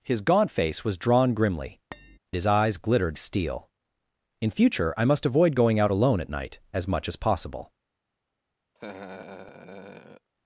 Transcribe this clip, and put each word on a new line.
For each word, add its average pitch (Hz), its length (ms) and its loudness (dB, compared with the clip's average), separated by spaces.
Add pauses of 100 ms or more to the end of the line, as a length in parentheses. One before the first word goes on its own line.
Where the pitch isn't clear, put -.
His 117 180 -2
gaunt 185 280 4
face 82 340 -2
was 104 140 -2
drawn 123 380 4
grimly, 92 440 -2 (560)
his 90 120 -2
eyes 107 320 2
glittered 95 400 0
steel. 76 500 -2 (720)
"In 110 120 -2
future 90 440 2
I 110 80 0
must 143 220 2
avoid 147 300 2
going 113 240 4
out 104 100 4
alone 104 300 2
at 73 100 -8
night 69 300 -8 (120)
as 92 140 -4
much 87 220 -2
as 87 80 -6
possible." - 560 -4 (2750)